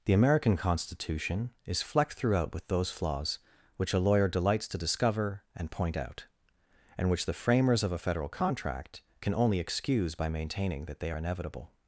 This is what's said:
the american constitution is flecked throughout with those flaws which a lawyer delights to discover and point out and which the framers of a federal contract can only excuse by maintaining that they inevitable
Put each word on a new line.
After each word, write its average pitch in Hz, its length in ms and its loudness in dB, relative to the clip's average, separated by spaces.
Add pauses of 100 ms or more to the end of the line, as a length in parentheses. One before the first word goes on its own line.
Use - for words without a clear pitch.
the 104 80 4
american 120 440 6
constitution 87 920 -2 (140)
is - 180 -4
flecked - 300 0
throughout 101 400 0
with - 140 -8
those 90 220 2
flaws 78 480 -4 (400)
which - 160 0
a 95 60 4
lawyer 101 280 6
delights 92 420 0
to - 80 -6
discover 104 680 -2 (120)
and 82 140 -6
point 85 260 -2
out 64 300 -6 (720)
and 92 120 2
which 90 160 0
the - 80 -2
framers 123 500 4
of 92 80 0
a 87 60 -2
federal 82 320 -2
contract - 720 -4 (200)
can 101 120 -2
only 107 260 2
excuse 90 560 -2
by 80 140 -2
maintaining 80 560 -2
that 71 140 -10
they 82 160 -4
inevitable 80 540 -6 (180)